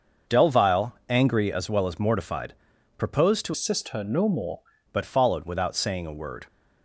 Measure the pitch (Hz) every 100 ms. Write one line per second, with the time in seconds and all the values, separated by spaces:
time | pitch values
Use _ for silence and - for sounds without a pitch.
0 | _ _ _ 120 160 123 98 90 117 -
1 | - 123 135 117 101 92 92 104 90 85
2 | 107 113 - 76 60 - _ _ _ _
3 | 110 139 175 214 - 156 - 202 - 113
4 | 101 139 214 151 85 80 _ _ _ 101
5 | 95 135 123 85 80 87 87 - 107 92
6 | 82 76 76 58 - _ _ _